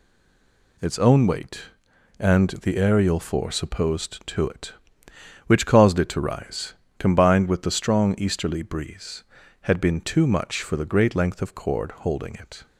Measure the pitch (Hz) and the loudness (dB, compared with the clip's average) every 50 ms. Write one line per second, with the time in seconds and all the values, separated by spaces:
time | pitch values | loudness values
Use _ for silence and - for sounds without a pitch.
0 | _ _ _ _ _ _ _ _ _ _ _ _ _ _ _ _ - 85 - - | _ _ _ _ _ _ _ _ _ _ _ _ _ _ _ _ -8 -6 -4 2
1 | 101 117 135 139 127 95 - - - - - - - - _ _ _ _ _ _ | 4 4 6 6 4 2 0 -2 -8 -14 -16 -18 -18 -20 _ _ _ _ _ _
2 | _ _ _ _ - 98 92 92 95 90 - - - - - - 95 101 107 107 | _ _ _ _ 2 4 4 4 4 2 0 -4 -4 -4 0 0 2 2 4 4
3 | 98 90 82 82 - - - 71 - - - - - - - - 85 80 80 78 | 4 2 0 0 -2 -4 -4 -4 -4 -4 -6 -8 -8 -8 -4 -2 -2 -2 -2 -4
4 | - - - - - - - - 78 - - - - - - _ _ _ _ _ | -6 -12 -14 -16 -16 -8 -4 -4 -4 -4 -6 -14 -18 -20 -20 _ _ _ _ _
5 | _ - - - - - - - _ - 113 - - - - 113 107 101 87 90 | _ -20 -20 -20 -20 -20 -20 -20 _ 2 2 2 4 4 8 8 8 8 6 2
6 | 80 - - 80 71 - - - - - - - - - - _ _ _ _ _ | -2 -2 -4 -6 -4 -4 -6 -8 -14 -14 -14 -14 -14 -14 -16 _ _ _ _ _
7 | - 95 90 85 90 92 92 95 95 90 92 87 - 90 - - - - 110 107 | 0 2 4 6 6 6 6 4 4 2 -2 -2 -2 -4 -6 -4 -2 0 0 2
8 | 104 98 95 - 101 95 - - - 82 82 80 82 - - 78 76 78 - - | 2 0 0 -2 -4 -4 -4 -4 -4 -4 -4 -6 -6 -8 -8 -8 -8 -10 -14 -16
9 | - - - - _ _ - - - - _ _ - - 92 87 - 87 82 82 | -16 -16 -16 -18 _ _ -20 -20 -20 -20 _ _ -2 -2 0 2 2 0 0 -2
10 | - - - 160 160 139 104 80 - - - - - - - 73 78 - - 98 | -6 -2 0 2 2 2 2 0 -2 -6 -8 -10 -6 -6 -6 -6 -4 -2 0 2
11 | 110 120 - 90 90 90 - - 95 - _ - - - 69 55 53 - - - | 2 2 2 0 0 -2 -2 -6 -8 -10 _ -8 -6 -4 -4 -4 -6 -8 -12 -8
12 | - 87 76 67 - - - - - _ - - - _ _ | -6 -4 -4 -4 -6 -12 -12 -16 -18 _ -20 -20 -20 _ _